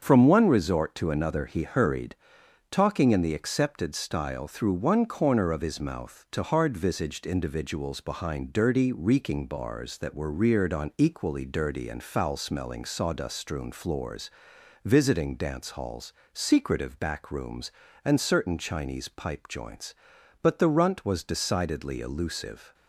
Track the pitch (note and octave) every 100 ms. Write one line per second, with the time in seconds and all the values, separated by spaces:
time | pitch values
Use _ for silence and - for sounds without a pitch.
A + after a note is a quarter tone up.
0 | - C3 B2+ G#3 G#3+ A#2 D#2+ E2+ D#2 -
1 | E2+ D2 D#2+ D#2 C#2+ E2+ D2 C#3 F#2+ C2
2 | A#1+ - _ - _ _ _ - G3+ -
3 | C3 G2+ E2 D2+ - - D3 - E2 -
4 | - F2 C#2+ B1+ C#2+ - G#2+ F2+ B2+ A3
5 | A3+ - D3+ A#2+ F2 D#2+ D#2+ D2 C#2+ B1+
6 | B1 - _ - - D#3+ D#3+ G2 F#2 -
7 | D#2 - - F2+ D#2+ D2+ C#2+ D#2 C#2 C#2
8 | - D2 E2+ D2 C2+ G#2+ A#2 B2+ B2+ -
9 | F2 C3+ - D2 C2+ C#2+ A#1 A1+ A#1+ -
10 | - C#2 D2+ D2+ A#2 A2 F2+ D#2+ D2+ -
11 | D#3 - F2+ C#2 C2+ D#2+ D2+ C2+ A#1 A#1
12 | - - E2 C#2 - D2 B1 A#1+ B1 -
13 | E2+ D2 B1 - - D2 B1 - F2 C#2+
14 | A#1 A1 - - - - - _ F#2+ C3+
15 | C3+ F2 C#2 B1+ D2 C2 - - B1 A#1
16 | - _ _ - - D4 - D2 C#2 -
17 | D#2+ D2 - D2 B1 A#1+ - _ - -
18 | C#3 D3 - F3 - E2 - E2 C2+ C2
19 | - - F2 C#2+ _ C#2 A1 G1+ - -
20 | _ - _ _ E3 - E3+ D3+ F3+ F#3+
21 | G#2 F2 - - - F#2 E2+ C#2+ C#2 B1+
22 | A#1+ C#2+ E2+ - G#1 G#1+ - _